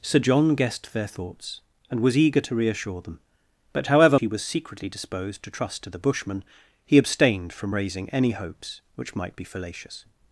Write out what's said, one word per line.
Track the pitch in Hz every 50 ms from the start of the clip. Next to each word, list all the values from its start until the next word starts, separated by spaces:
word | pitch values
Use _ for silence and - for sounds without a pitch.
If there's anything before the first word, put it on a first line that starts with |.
| -
Sir | - - 143
John | 117 127 127 143 156 160 151
guessed | 139 131 117 - - - - -
their | 113 107
thoughts, | 101 - - 90 90 87 _ - - - - _ _ _ _ _ _
and | 131 113
was | 113 131 120
eager | 143 160 156 131 143
to | - - 123
reassure | 113 117 110 107 - - 104 92 87
them; | - - 82 - _ _ _ _ _ _ _ _ _ _
but | _ 147 131
however | - 143 151 165 156 139
he | 135 117
was | 107 107 104 -
secretly | - - 160 - - - - - 95
disposed | - - - - - 92 95 101 104 -
to | - -
trust | - - 120 98 - -
to | - 101
the | 90 90
bushman, | - 139 135 - - 98 98 98 - _ - - _ _ _ _ _
he | _ 147 143
abstained | 135 - - - 151 127 104 95 87 85
from | - - - 101
raising | 107 101 98 95 90 95 95 -
any | - 131 127 120
hopes | 107 98 101 82 - _ - - - - _ _ _
which | - - - -
might | 101 90 90 -
be | - 90
fallacious. | - - 92 90 87 80 - - - - - - _ _ _ _ _